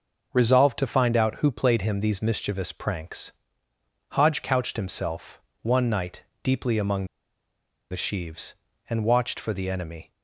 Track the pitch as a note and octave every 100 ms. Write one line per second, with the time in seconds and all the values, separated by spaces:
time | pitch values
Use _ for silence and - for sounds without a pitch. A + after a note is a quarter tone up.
0 | _ _ _ B2+ A2+ B2+ C#3 - C3 C3+
1 | B2 A2+ A2 - D3 - B2+ A#2 G2+ G2+
2 | G#2+ G#2 A2 A2 - F#2+ F2+ - - E2+
3 | E2 - - _ _ _ _ _ _ _
4 | _ - D3+ D3+ - B2+ B2 - F#2+ -
5 | F2 E2 - - _ _ A2+ B2+ B2 G#2
6 | F2+ - _ _ - C3 B2+ A2 G2+ G2
7 | F#2+ _ _ _ _ _ _ _ _ F#2
8 | - G2 E2+ D#2 - - _ _ _ A2+
9 | G#2+ B2 A#2+ - - F#2+ F#2 F#2+ E2 D#2+
10 | - _